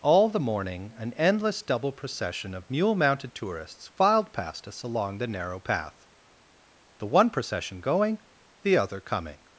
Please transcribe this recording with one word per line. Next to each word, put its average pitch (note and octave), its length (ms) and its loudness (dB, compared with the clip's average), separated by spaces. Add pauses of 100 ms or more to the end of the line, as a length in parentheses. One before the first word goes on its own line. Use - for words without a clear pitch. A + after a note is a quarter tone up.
All F#3 280 6
the G#3 100 0
morning G2+ 580 -2
an A#2 160 -6
endless G#3 480 2
double C3+ 300 -2
procession G2 640 -6
of F#2 160 -12
mule F#3 240 2
mounted C#3 400 0
tourists E2 640 -10
filed G#3 340 4
past - 340 -8
us - 160 -12
along G#2+ 360 -2
the A#2+ 100 -2
narrow F#2 320 -6
path E2 460 -4 (920)
the G#2+ 80 -6
one F#3 240 4
procession F#2+ 500 -4
going, G3+ 400 0 (420)
the F#3+ 140 4
other G2 240 0
coming. E2 400 -6 (180)